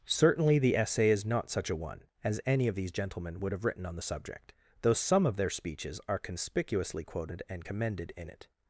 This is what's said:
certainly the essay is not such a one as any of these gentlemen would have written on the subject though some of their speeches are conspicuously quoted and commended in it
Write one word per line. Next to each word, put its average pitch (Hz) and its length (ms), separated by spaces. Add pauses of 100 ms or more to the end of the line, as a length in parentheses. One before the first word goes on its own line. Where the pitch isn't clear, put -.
certainly 151 540
the 131 160
essay 110 340
is 104 160
not 117 240
such - 200
a 92 60
one 80 280 (200)
as 107 220
any 131 220
of 104 80
these 92 160
gentlemen 85 500
would 95 120
have 98 120
written 98 220
on 87 100
the 85 60
subject - 540 (280)
though 117 120
some 190 320
of 107 100
their 95 140
speeches 76 580
are 98 100
conspicuously 92 880
quoted 87 460
and 87 160
commended 98 540
in 85 120
it - 180 (220)